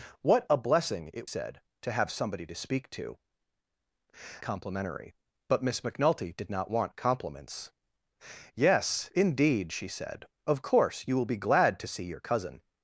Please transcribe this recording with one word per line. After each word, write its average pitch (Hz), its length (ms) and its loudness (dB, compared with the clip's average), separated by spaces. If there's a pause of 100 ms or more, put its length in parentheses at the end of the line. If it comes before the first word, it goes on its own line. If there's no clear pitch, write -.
(240)
"What 208 260 6
a 151 80 6
blessing 117 560 0
it - 160 -10
said, - 360 -6 (200)
"to 123 100 -4
have 110 220 0
somebody 92 340 -4
to 85 80 -12
speak 131 360 -4
to!" - 280 -8 (1200)
Complimentary, 95 720 -6 (360)
but 127 140 4
Miss 127 220 -2
Macnulty 127 500 0
did 101 140 -8
not 98 240 -4
want 113 240 0
compliments. 80 800 -4 (800)
"Yes, - 640 2
indeed," 139 560 4
she - 160 -8
said. - 380 -10 (200)
"Of 147 160 2
course - 460 2
you 131 80 2
will 127 80 2
be 113 100 -2
glad 107 460 4
to - 80 -8
see - 160 -6
your 85 160 -8
cousin." 90 400 -4 (240)